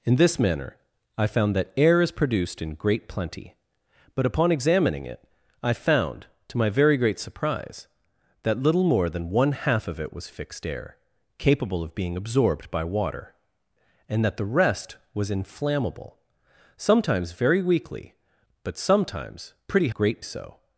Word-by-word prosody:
In 120 - +4
this 170 +3 +5
manner 75 -8 -1 0.4
I 105 - +1
found 105 -2 +1
that 95 - -2
air 165 +5 +7
is 175 - +2
produced 110 - -1
in 80 -1 -6
great 105 +8 -1
plenty; 90 -5 -8 0.6
but, 130 - 0
upon 165 +6 +3
examining 155 - +2
it, 65 - -12 0.4
I - - +1
found, - - 0 0.2
to - - -8
my 110 -3 +2
very 145 +6 +5
great 110 -7 +1
surprise, - - -5 0.5
that 110 0 0
little 155 +8 +3
more 90 - +2
than 85 -1 -6
one 125 +9 +3
half 130 -5 0
of - - -7
it - - -6
was - - -11
fixed - - -12
air, - - -8 0.4
capable 95 -11 +1
of 80 0 -11
being 90 -2 -4
absorbed 115 +8 0
by 80 - -2
water; 100 +4 -4 0.7
and 110 +1 +1
that 105 - -1
the 105 -1 -4
rest 155 - +1 0.2
was 105 -1 -3
inflammable, 130 +7 -4 0.6
sometimes 150 - +2
very 145 - +3
weakly, 180 -3 -2 0.5
but - - -7
sometimes 200 - 0
pretty 190 -7 +3
great 105 0 -1
so. - - -11
115 Hz, 155 wpm, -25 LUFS, 95-150 Hz, 0.7 s, air